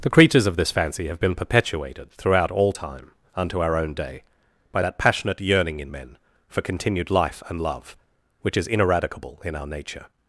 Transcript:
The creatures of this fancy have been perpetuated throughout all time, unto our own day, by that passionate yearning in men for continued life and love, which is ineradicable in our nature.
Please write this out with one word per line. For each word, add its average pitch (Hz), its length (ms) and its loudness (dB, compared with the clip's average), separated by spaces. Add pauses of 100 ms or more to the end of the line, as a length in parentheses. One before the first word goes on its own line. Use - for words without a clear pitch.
The - 80 -2
creatures 147 380 6
of 87 100 4
this 87 140 4
fancy 82 360 -2
have 80 120 -8
been 92 160 0
perpetuated - 800 -2
throughout 92 320 2
all 98 240 2
time, 71 400 -12 (240)
unto 90 260 -4
our 82 160 0
own 80 160 -2
day, 76 300 -10 (480)
by 95 100 0
that 90 200 -2
passionate 110 420 0
yearning 92 400 0
in 69 100 -12
men 65 280 -16 (320)
for - 140 -4
continued 92 480 -4
life 87 380 2
and 85 120 -6
love, 76 340 -6 (480)
which 104 140 -2
is 90 100 -2
ineradicable 87 800 0
in 80 100 -6
our 73 140 -10
nature. - 380 -12 (220)